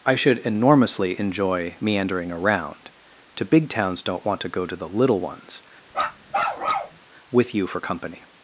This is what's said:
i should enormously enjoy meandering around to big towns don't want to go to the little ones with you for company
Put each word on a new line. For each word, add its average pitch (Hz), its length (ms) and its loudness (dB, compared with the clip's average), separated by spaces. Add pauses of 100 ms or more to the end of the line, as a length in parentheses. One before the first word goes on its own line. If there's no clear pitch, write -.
i 131 120 2
should 123 240 4
enormously 110 760 4
enjoy 92 640 -2
meandering 95 500 -2
around 85 600 -2 (460)
to 110 100 -4
big 156 240 4
towns 95 320 -2
don't 92 240 -4
want 101 160 -2
to 92 60 -6
go 90 180 -2
to 90 100 -6
the 85 140 -10
little 107 320 2
ones - 420 -10 (1700)
with 120 240 2
you 98 100 0
for - 140 -6
company 87 460 -8 (180)